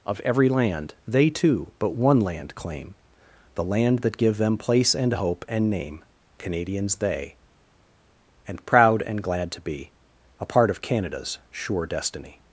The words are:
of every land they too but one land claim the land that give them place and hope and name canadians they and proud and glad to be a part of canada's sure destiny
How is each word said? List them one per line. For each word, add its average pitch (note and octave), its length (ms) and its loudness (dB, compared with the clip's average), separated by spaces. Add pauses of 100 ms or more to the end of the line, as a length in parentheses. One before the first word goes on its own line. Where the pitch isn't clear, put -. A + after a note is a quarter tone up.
of G#2 160 -4
every B2+ 280 4
land G2+ 460 0 (120)
they C3+ 220 4
too D3+ 480 0
but G#2+ 180 -2
one B2+ 240 4
land E2+ 360 -4
claim D#2+ 400 -10 (600)
the E2+ 80 -2
land A#2 360 2
that A2+ 180 -2
give A2 200 2
them A2 200 2
place B2 380 2
and B2 180 0
hope F2+ 340 -2
and A2 220 0
name D#2+ 340 -6 (340)
canadians G2 580 -4
they D2+ 400 -4 (1120)
and F#2 200 -12
proud A2+ 360 6
and G#2 200 -4
glad F2+ 300 -4
to - 100 -14
be C#2+ 300 -10 (480)
a - 60 -8
part A#2 240 4
of - 120 -6
canada's E2+ 560 -4 (120)
sure F2 360 -4
destiny D2 560 -8 (100)